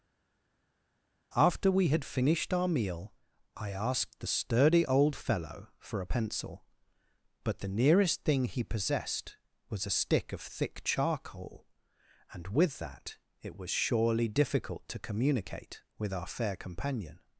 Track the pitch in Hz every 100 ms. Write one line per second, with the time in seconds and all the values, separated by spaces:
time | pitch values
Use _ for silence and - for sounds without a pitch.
0 | _ _ _ _ _ _ _ _ _ _
1 | _ _ _ 120 156 - 190 190 175 147
2 | - - 127 165 - 180 180 156 98 85
3 | 95 _ _ _ _ - 104 95 113 131
4 | - _ - - - 117 147 170 170 131
5 | 147 143 - 101 78 - - _ - 104
6 | 90 123 110 - 90 90 _ _ _ _
7 | _ _ _ _ - - 95 98 131 185
8 | 185 - - 139 127 127 - 110 - 143
9 | - - - - _ _ _ 101 98 -
10 | - 147 - 92 - - 147 - - -
11 | 147 151 - 92 - - _ _ _ _
12 | _ _ _ 90 87 113 175 - 73 67
13 | - - _ _ 104 90 92 - - 117
14 | 113 113 113 110 143 123 - 90 - -
15 | - 104 135 131 - - - - _ _
16 | 107 92 87 - 110 95 92 87 143 127
17 | 80 73 _